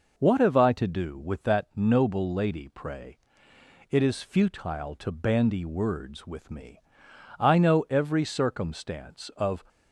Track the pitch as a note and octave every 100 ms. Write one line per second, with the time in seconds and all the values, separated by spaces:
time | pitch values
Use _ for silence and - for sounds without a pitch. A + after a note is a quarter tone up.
0 | _ _ D#3 C4 A#3 C3 B2 A#2+ G#2+ F2+
1 | E2 C#2 D2+ F#2+ - G#2 - G#2 G#2 B2
2 | C3 F#2+ F#2 F2+ G#2 E2 C2+ - D#2+ C#2
3 | B1 - _ _ _ - - - _ C#3
4 | C3+ - - F#3 G3+ - F2 D#2 C#2+ D2+
5 | - D#2+ A2 A2+ A#2 G2+ E2 E2 A2 D#2
6 | C2+ C#2+ - D#2 - D#2 - - _ _
7 | - - - - B2 F3 E3+ D#3+ - C3+
8 | D3 D#3 D3+ - B2+ - F2 D#2 - D#2
9 | B1+ - - - G2 F#2 - _ _